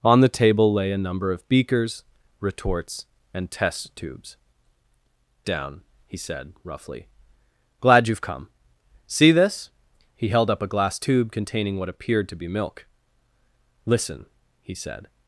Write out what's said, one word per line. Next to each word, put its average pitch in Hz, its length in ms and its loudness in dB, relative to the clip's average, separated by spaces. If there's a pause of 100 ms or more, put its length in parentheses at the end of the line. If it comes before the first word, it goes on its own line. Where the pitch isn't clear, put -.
On 120 180 8
the 131 80 8
table 110 440 4
lay 98 180 -2
a 98 60 -4
number 95 340 -4
of 90 160 -8
beakers, 123 560 0 (360)
retorts, 95 640 -6 (300)
and 90 160 -8
test - 440 -6
tubes. - 400 -14 (1120)
"Down," 71 360 -6 (240)
he 95 120 -14
said, 76 340 -12 (120)
roughly. 69 420 -14 (720)
"Glad 123 280 6
you've 110 200 -4
come. 69 220 -12 (560)
See 156 260 6
this?" 180 380 2 (460)
He 113 120 -4
held 113 220 2
up 104 120 -2
a 101 60 -4
glass 98 300 -2
tube 123 340 0
containing 101 460 -4
what 92 100 -6
appeared 104 420 -2
to 98 60 -14
be 85 120 -10
milk. 98 380 -6 (1000)
"Listen," 110 400 -2 (360)
he 90 120 -12
said. - 340 -12 (200)